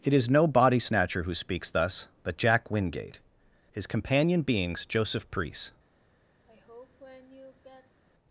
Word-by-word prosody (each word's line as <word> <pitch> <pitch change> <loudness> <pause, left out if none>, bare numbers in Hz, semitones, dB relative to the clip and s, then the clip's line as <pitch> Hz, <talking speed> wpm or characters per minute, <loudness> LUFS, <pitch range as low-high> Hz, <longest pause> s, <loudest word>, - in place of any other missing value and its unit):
It 140 0 +2
is 130 -3 +3
no 150 +4 +6
body 130 -4 +5
snatcher 100 -5 +1
who 90 0 -6
speaks 90 -1 -4
thus, - - 0 0.2
but - - -6
Jack 115 -1 +2
Wingate, 100 -5 -5 0.5
his - - -1
companion 140 - +1
beings 95 - -2
Joseph 110 -2 -2
Preece. - - -4
115 Hz, 115 wpm, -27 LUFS, 95-135 Hz, 0.5 s, no